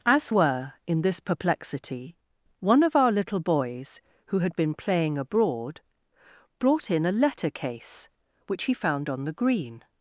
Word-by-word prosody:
As 245 0 +4
were 145 - +2
in 165 -1 0
this 190 -1 +1
perplexity, 165 -5 -4 0.4
one 230 - +6
of 330 -2 +2
our 265 -4 +6
little 205 -2 -1
boys, 135 -6 -2 0.3
who 195 - -1
had 180 -2 -1
been 155 -2 0
playing 165 -7 0
abroad, 140 - -1 0.8
brought 285 +3 +3
in 165 -4 +1
a 175 - +2
letter 230 - +1
case, 125 -6 -7 0.4
which 195 -2 -3
he 260 - +1
found 150 - -2
on 135 0 -5
the 155 - -4
green. 165 - -2
170 Hz, 155 wpm, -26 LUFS, 140-210 Hz, 0.8 s, one